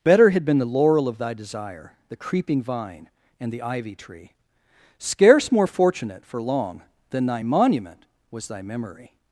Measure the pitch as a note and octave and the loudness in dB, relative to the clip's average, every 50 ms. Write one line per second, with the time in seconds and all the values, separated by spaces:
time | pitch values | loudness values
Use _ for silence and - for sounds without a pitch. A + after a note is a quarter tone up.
0 | _ D#3+ F3+ G#3+ A#3 G#3 F#3 F#3 D3+ D3 D3 C#3 B2 A#2 A#2+ C3+ D3 D#3 D#3 D3+ | _ 6 8 8 8 6 6 2 0 2 2 2 0 0 0 2 4 4 4 2
1 | C#3 B2+ A2+ A2 A#2+ A2+ A#2 G#2+ G#2 G2 - G#2+ G#2 G2+ F2+ D#2+ D2 - _ _ | 0 -2 -4 -6 -8 -8 -8 -10 -12 -12 -10 -10 -10 -10 -14 -16 -18 -20 _ _
2 | _ _ A#2 _ - - - F#3 E3+ - D3+ C3+ A2+ B2+ B2+ A#2+ A2 G2 F2 D#2 | _ _ -18 _ -8 -4 -4 -4 -2 -2 -2 -2 -2 -4 -8 -8 -8 -12 -14 -18
3 | D#2+ _ _ _ _ _ _ _ B2+ A#2 A2+ A#2 A#2+ A#2+ B2+ B2 A2+ A2 G2 - | -20 _ _ _ _ _ _ _ -10 -8 -8 -8 -8 -6 -6 -6 -8 -10 -14 -16
4 | - - F2+ E2 E2+ - _ _ _ _ _ _ _ _ _ _ _ _ _ _ | -18 -20 -20 -20 -20 -20 _ _ _ _ _ _ _ _ _ _ _ _ _ _
5 | - - - - G3 G#3+ C#4 D4+ - - B3 G#3+ G3 F3 - - F#3 F3+ F3+ - | -12 -12 2 6 8 8 8 6 4 0 2 2 2 0 0 2 0 0 0 -2
6 | B2 G#2+ F#2 - _ _ - A#2+ A2+ B2 C3+ C3+ A2+ F#2 E2+ - - _ _ _ | -10 -10 -12 -14 _ _ -10 -8 -6 -4 -4 -4 -4 -6 -10 -14 -20 _ _ _
7 | _ _ - C3 B2+ B2 A#2+ A2+ A2+ A#2 C#3 F3+ A#3 C4+ G3 A#2+ G2 E2+ E2 _ | _ _ -4 -4 -2 -2 -4 -4 -4 -2 2 2 2 2 2 -2 -6 -10 -20 _
8 | _ _ _ _ _ _ - A2+ - - A2 G2 F#2+ G2+ A2+ A#2+ A#2 G2 D#2+ D#2+ | _ _ _ _ _ _ -16 -14 -12 -12 -14 -14 -12 -10 -10 -10 -10 -10 -14 -20
9 | E2 - _ _ _ _ | -20 -20 _ _ _ _